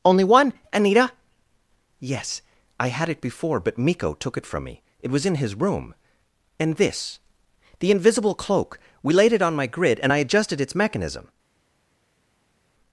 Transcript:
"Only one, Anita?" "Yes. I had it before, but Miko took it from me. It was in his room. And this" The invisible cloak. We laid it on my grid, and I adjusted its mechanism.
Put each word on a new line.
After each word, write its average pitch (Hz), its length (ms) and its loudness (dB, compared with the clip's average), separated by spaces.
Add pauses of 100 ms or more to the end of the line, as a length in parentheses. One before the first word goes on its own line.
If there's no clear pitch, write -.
"Only 185 200 6
one, 247 300 4 (200)
Anita?" 208 380 4 (880)
"Yes. - 420 -8 (380)
I 123 80 -2
had 131 200 -4
it 160 140 -8
before, 131 380 -4
but 101 180 -4
Miko 120 380 -2
took - 200 -10
it - 120 -10
from 71 160 -8
me. - 180 -16 (180)
It 123 120 -8
was 143 160 -2
in 185 80 0
his 127 180 -4
room. 101 400 -6 (680)
And 160 180 -2
this" - 420 -4 (600)
The 180 100 2
invisible 202 420 4
cloak. - 460 -2 (240)
We 139 100 2
laid 208 180 6
it 208 120 2
on 165 120 0
my 139 120 -2
grid, 135 320 0
and 135 120 2
I 143 100 2
adjusted 160 420 0
its - 120 -4
mechanism. 98 600 -4 (1600)